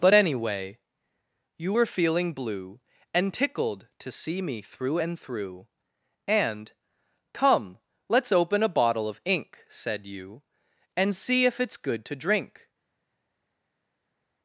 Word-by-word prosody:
But 185 +3 +9
anyway, 115 - +3 0.8
you 180 +5 -3
Were 235 +2 +4
feeling 170 -1 +1
blue 105 -6 -7 0.3
And 185 +2 +2
tickled 285 - -1
to - - -9
see 170 +4 -3
me 135 - -5
through 130 - -3
and 170 0 -2
through. 100 - -8 0.6
And 110 - +1 0.6
"Come, 90 0 +3 0.3
let's 250 -2 +3
open 180 +4 +4
a 220 -5 +1
bottle 115 -2 +3
of 105 -1 -7
ink," 185 -5 -1
Said 105 -2 -5
you, 100 +6 -13 0.5
"and 195 +2 +3
see 250 +6 +4
if 250 0 +2
it's 250 - 0
good 110 -2 -4
to 145 - -6
drink." 200 +10 -1
165 Hz, 130 wpm, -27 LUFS, -, 0.8 s, But